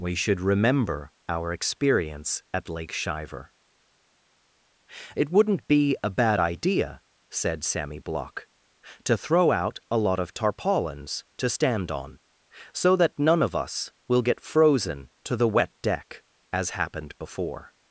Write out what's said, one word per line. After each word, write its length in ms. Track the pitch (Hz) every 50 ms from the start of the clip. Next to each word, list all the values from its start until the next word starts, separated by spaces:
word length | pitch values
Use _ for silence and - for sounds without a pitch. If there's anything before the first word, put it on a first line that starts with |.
We 140 | 90 90 90
should 260 | - - 110 101 87
remember 720 | 90 98 98 101 107 120 139 143 117 - 76 73 73 71 _ _ _ -
our 240 | 85 82 82 85 85
experience 880 | 82 - - - _ 139 139 127 101 82 78 76 76 76 - - - _ _
at 180 | - 92 - -
Lake 220 | 82 82 82 78
Shiver." 600 | - - - 90 78 78 78 73 69 65 67 _ _ _ _ _ _ _ _ _ _ _ _ _ _ _ _ _ _ _ _ _ _ _ _ _ _ _ _ _ - - - - -
"It 140 | - 147 143
wouldn't 380 | 170 196 214 208 202 135 _
be 280 | - 147 147 147 143 139 -
a 80 | - 104
bad 320 | 92 - 120 110 107 98
idea," 640 | 85 85 87 - - 185 202 160 90 73 - - _ _ _ _ _ _
said 340 | - - - 92 80 80 76
Sammy 340 | - - 87 73 71 76 76
Block, 480 | - - 80 73 65 69 _ - - _ _ _ _ _ _ _ _ - - _ _
"to 120 | - 120
throw 340 | - - - 156 180 180 156
out 280 | 117 90 87 110 - - _ _
a 60 | 117
lot 220 | 113 107 101 92 92
of 160 | 90 - _
tarpaulins 920 | - 110 107 101 - - 190 202 156 90 80 71 71 71 - - - - _ _ -
to 100 | - 120
stand 420 | - - 151 131 117 104 92 80
on, 280 | 80 69 67 69 64 - _ _ _ _ _ _ - - - - _
so 200 | - - 185 185
that 240 | 175 175 156 _ -
none 220 | 147 156 170 170
of 140 | 135 92 87
us 360 | 80 65 65 - - - - _ _ _
will 140 | - 123 123
get 180 | 117 120 - -
frozen 720 | - - - 156 160 156 143 123 - 92 73 69 67 - _ _ _
to 100 | - 127
the 140 | 107 120 113
wet 240 | 101 117 98 - _ _
deck, 420 | - 110 92 73 - _ - - _ _ _ _ _ _
as 240 | - 92 92 - -
happened 400 | 98 85 82 - - 78 73 -
before." 560 | _ 80 - - - 90 78 71 - - - _ _ _ _